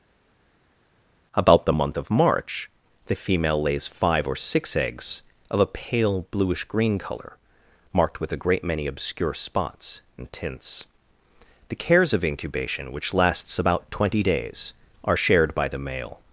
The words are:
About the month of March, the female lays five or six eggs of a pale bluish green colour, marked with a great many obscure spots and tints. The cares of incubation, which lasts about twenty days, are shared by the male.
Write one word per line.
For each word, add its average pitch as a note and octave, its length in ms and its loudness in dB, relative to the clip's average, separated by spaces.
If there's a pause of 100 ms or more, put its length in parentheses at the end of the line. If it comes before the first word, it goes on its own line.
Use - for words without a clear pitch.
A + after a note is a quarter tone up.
(1400)
About F#2 280 6
the E2 80 0
month D2+ 280 0
of - 120 -6
March, - 640 0 (360)
the - 100 0
female D#2+ 440 0
lays D2 280 -2
five D#2+ 400 0
or C2+ 80 -4
six - 400 -2
eggs - 460 -4 (280)
of G2+ 80 0
a G2 80 6
pale G2+ 640 -2
bluish F#2+ 320 0
green G#2+ 380 0
colour, - 360 -10 (560)
marked E2 280 2
with D#2 120 -2
a D2+ 40 -2
great F2+ 260 0
many D#2 240 -4
obscure C#2+ 480 -4
spots - 680 -4 (160)
and B1+ 140 -12
tints. - 540 -8 (840)
The - 80 -6
cares F3 360 4
of F2 100 0
incubation, C#2+ 680 -4
which C#2+ 220 -6
lasts F2+ 440 2
about F2 320 0
twenty G#2 320 0
days, D#2 500 -2 (300)
are F2+ 140 2
shared E2 400 4
by C#2+ 140 0
the C#2 100 -6
male. C2 420 -10 (120)